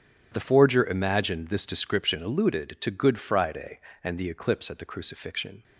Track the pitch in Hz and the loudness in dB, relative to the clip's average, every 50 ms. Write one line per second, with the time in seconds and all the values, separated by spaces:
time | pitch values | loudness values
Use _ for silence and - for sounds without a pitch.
0 | _ _ _ _ _ _ - - - - 131 135 143 135 123 127 117 - 92 95 | _ _ _ _ _ _ -8 -8 0 4 8 8 8 8 6 2 2 2 0 0
1 | 95 95 98 104 98 - 90 82 82 78 101 98 - - 95 - - - - 98 | 0 2 2 2 0 0 -4 -6 -4 -2 -2 -2 -2 0 -2 -2 -2 0 -2 0
2 | - - 92 80 85 95 131 180 226 190 - 80 73 - - _ - 117 98 - | 0 -2 -4 -2 -4 -2 -2 2 0 2 0 -2 -6 -8 -12 _ -6 -6 -4 2
3 | - 139 123 107 - - 110 98 90 80 76 73 - - - _ - - - _ | 2 2 2 2 -2 0 2 2 2 2 -2 -8 -12 -12 -16 _ -20 -20 -20 _
4 | - 92 87 87 92 87 82 - - - 107 - - - 71 - 82 - - - | -6 -6 -4 -4 -4 -6 -6 -4 0 -2 0 0 -2 -6 -6 -8 -12 -12 -10 -6
5 | - - - - - 90 - - - 98 98 104 _ _ _ | -6 -6 -8 -8 -12 -8 -8 -8 -8 -8 -14 -18 _ _ _